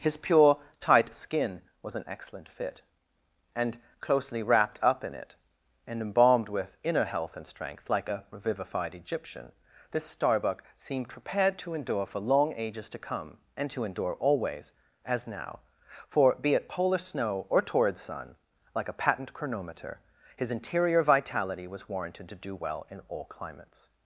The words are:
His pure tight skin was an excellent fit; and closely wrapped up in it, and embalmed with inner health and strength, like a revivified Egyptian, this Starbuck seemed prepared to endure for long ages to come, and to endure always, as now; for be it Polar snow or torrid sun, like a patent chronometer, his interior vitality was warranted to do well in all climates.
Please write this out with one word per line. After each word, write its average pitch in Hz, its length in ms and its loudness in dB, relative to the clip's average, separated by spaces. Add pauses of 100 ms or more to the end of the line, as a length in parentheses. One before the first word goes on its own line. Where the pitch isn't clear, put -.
His 151 160 0
pure 151 400 8 (220)
tight 120 340 6
skin 120 480 -4 (220)
was 107 120 -8
an 113 120 -4
excellent 95 420 -12
fit; - 320 -8 (720)
and 120 220 -2 (220)
closely 123 420 -2
wrapped 107 400 4
up 127 220 2
in 85 100 -6
it, - 220 -12 (500)
and 117 160 -6
embalmed 117 480 6
with 98 340 -4
inner 151 220 2
health 87 320 -6
and 80 80 -12
strength, - 420 -10
like 104 220 0
a 101 220 -4
revivified 95 640 -4
Egyptian, - 560 -10 (400)
this 156 120 -4
Starbuck 110 600 0 (100)
seemed 131 340 -6
prepared 190 520 -2
to 170 160 -6
endure 117 320 -2
for - 120 -6
long 139 380 2
ages 110 320 -6
to - 100 -10
come, 85 380 -8 (180)
and 139 140 -4
to 127 140 -4
endure 92 340 -2
always, 113 560 0 (320)
as 123 220 -2
now; 85 320 -10 (500)
for 131 240 6
be 147 220 2
it 117 120 0
Polar 185 300 0
snow 113 540 -4
or 180 100 4
torrid 117 380 0
sun, 65 380 -12 (360)
like 107 160 -4
a - 80 -10
patent 135 360 -6
chronometer, 98 680 -10 (340)
his 123 140 -6
interior 165 540 0
vitality 104 640 2
was 92 200 -12
warranted 90 400 -8
to 101 80 -12
do 98 200 -10
well 78 340 -6
in 98 180 -12
all 80 180 -8
climates. - 640 -14 (160)